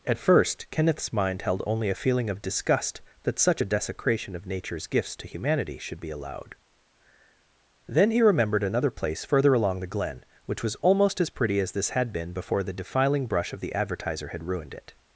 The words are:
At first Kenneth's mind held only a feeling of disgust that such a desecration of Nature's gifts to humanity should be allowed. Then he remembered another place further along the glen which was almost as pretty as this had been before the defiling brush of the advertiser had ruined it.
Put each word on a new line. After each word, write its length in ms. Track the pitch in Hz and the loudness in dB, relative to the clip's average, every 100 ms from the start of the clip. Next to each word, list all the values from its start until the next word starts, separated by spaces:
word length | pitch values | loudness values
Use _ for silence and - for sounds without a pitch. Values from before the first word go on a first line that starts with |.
At 120 | - 117 | -2 0
first 520 | - 175 90 - - | 6 6 6 -2 -6
Kenneth's 420 | - 160 156 - | 0 2 0 -2
mind 300 | 107 95 95 | 0 0 0
held 180 | - 95 | -2 -2
only 240 | - 113 107 | 0 0 0
a 60 | |
feeling 340 | 95 127 127 113 | 0 0 0 0
of 120 | 98 | -4
disgust 600 | 95 - - 135 - - - _ | -4 -4 0 0 0 -10 -20 _
that 160 | - - | -4 2
such 220 | - 165 | 2 2
a 60 | |
desecration 720 | 98 104 - - - 113 - | 0 0 -2 -4 -2 -2 -4
of 120 | 90 95 | -10 -6
Nature's 400 | 95 - 82 - | -6 -6 -8 0
gifts 300 | 123 - - | -2 -2 -12
to 100 | - | -12
humanity 500 | 85 123 156 87 67 | -6 -2 -2 -2 -8
should 220 | - 82 | -10 -8
be 120 | 82 | -8
allowed. 440 | 73 69 65 - - _ _ _ _ _ _ _ _ _ _ _ _ - | -8 -8 -10 -12 -20 _ _ _ _ _ _ _ _ _ _ _ _ -2
Then 220 | 127 214 | 4 4
he 100 | 226 | 6
remembered 420 | 226 165 107 101 | 6 6 2 2
another 280 | 98 110 139 | 2 2 0
place 340 | - 80 78 | 0 -4 -4
further 300 | - 139 139 | 2 4 6
along 260 | 127 104 92 | 4 2 -2
the 60 | 90 | -4
glen 380 | 104 87 69 - _ | -2 -4 -6 -16 _
which 180 | - 107 | -8 -4
was 140 | 113 - | -4 2
almost 440 | 175 196 202 - | 4 4 4 2
as 80 | - | -2
pretty 300 | - 113 101 | 0 2 2
as 140 | 95 | 0
this 180 | 101 - | -2 -2
had 220 | 127 120 | 0 -2
been 200 | 92 85 | -4 -4
before 300 | 90 - 101 | -6 -2 -2
the 100 | 95 | -2
defiling 540 | 92 90 131 135 143 123 | -6 -4 0 2 0 0
brush 260 | 92 - | 0 -2
of 60 | 98 | -6
the 160 | 87 | -4
advertiser 540 | 98 101 90 - 78 76 | -2 -2 -2 -4 -4 -6
had 160 | 85 | -8
ruined 300 | 82 90 76 | -4 -4 -6
it. 200 | - - _ _ | -14 -16 _ _